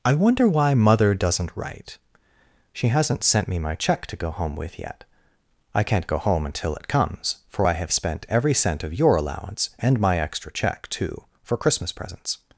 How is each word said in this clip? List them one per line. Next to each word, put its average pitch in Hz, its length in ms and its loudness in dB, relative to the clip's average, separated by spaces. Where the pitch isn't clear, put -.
I 127 100 4
wonder 233 340 4
why 147 260 4
Mother 107 400 6
doesn't 90 420 0
write? - 440 -12
She - 140 0
hasn't 143 360 0
sent - 240 0
me 90 120 -4
my 78 160 -4
check - 320 -2
to - 80 -10
go 82 160 -4
home 80 240 -4
with 80 240 -10
yet. - 240 -12
I 107 80 2
can't 92 240 0
go 78 100 -2
home 82 280 0
until 76 300 -4
it - 120 -14
comes, - 500 -2
for 95 180 0
I 85 80 2
have 80 180 -4
spent - 380 -4
every 127 240 2
cent 80 280 0
of 80 120 -6
your 123 240 4
allowance - 600 -6
and 123 200 2
my 92 220 2
extra - 320 -6
check, - 360 -4
too, - 360 -6
for 120 140 -2
Christmas - 340 -2
presents." - 480 -10